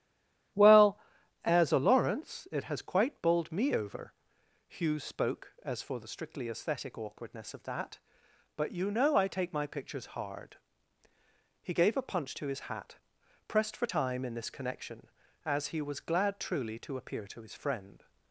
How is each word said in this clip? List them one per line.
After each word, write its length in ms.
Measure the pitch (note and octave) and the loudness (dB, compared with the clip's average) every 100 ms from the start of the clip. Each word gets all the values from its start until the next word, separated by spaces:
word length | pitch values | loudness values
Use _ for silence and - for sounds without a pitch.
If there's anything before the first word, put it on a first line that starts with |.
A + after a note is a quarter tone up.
| _ _ _ _ _ G3 | _ _ _ _ _ 8
"Well, 440 | G#3 G#3+ G#3 G3 - _ _ _ | 10 12 10 4 -20 _ _ _
as 280 | - F3 E3 | 2 4 6
a 80 | C#3+ | 4
Lawrence, 640 | D3+ A#3+ C#3 A#3+ - - - | 6 4 4 -2 -6 -16 -6
it 120 | D3+ | -6
has 160 | - C#3+ | -4 -8
quite 400 | - F3+ C4 - | 0 0 0 0
bowled 300 | E3+ E3+ D#3+ | 2 2 0
me 220 | E3 C4+ | -2 0
over", 400 | A#2 G#2 - - _ _ _ _ _ _ | 0 -2 -8 -12 _ _ _ _ _ _
Hugh 320 | - D#3+ D3+ | -4 -2 -2
spoke 520 | - - B2 - - - | -6 -2 -2 -2 -12 -12
as 180 | - B2 | -8 -8
for 160 | - B2 | -6 -8
the 80 | G#2+ | -8
strictly 420 | - D#3 C#3+ A#2 | -12 -10 -8 -6
aesthetic 480 | A2 - C#3+ C3 - | -6 -4 -6 -6 -8
awkwardness 600 | G#2+ - A2+ A2+ A2 B2+ | -10 -10 -12 -10 -12 -10
of 80 | |
that. 340 | - B2+ - - _ _ _ _ _ - | -8 -6 -8 -14 _ _ _ _ _ -6
"But 140 | D3+ | -4
you 220 | F3 G3 | -2 -2
know 240 | G#3 C#4+ C4+ | 2 4 4
I 100 | F#3+ | 2
take 260 | - F3+ | -2 -2
my 140 | D3 D3 | -2 -2
pictures 480 | D3 - C3+ - | -6 -6 -10 -8
hard." 440 | - G2+ G2 G#2+ - _ _ _ _ _ _ _ _ _ _ | -8 -6 -8 -12 -20 _ _ _ _ _ _ _ _ _ _
He 140 | - | -4
gave 220 | E3+ F3+ A3+ | 2 2 2
a 100 | - | -2
punch 300 | F3+ C3+ - | -4 -4 -6
to 100 | C#3+ | -6
his 240 | C3+ - | -6 -6
hat, 280 | G#2+ - - _ _ _ _ - | -8 -10 -20 _ _ _ _ -2
pressed 280 | G#3+ A3 - | 0 0 -4
for 120 | A#3+ | -2
time 400 | E3+ C3 B2+ B2+ | 0 0 -2 -4
in 80 | |
this 160 | A#2 A2+ | -6 -8
connection 580 | - B2+ - - A2 - _ _ _ D#3+ | -6 -6 -6 -10 -12 -16 _ _ _ -2
as 220 | D3 - | -2 -2
he 120 | D#3+ | -4
was 200 | C#3+ C#3+ | -4 -6
glad 380 | - E3+ G3+ G3 | -2 0 0 -2
truly 400 | - D#3+ A2+ A2+ | -4 -2 -2 -6
to 180 | - C3 | -6 -8
appear 280 | - B2+ G2+ | -4 -8 -6
to 120 | - | -12
his 140 | A2 | -14
friend. 500 | - D3 A#2 G2 A2 - _ _ | -6 -4 -4 -6 -20 -20 _ _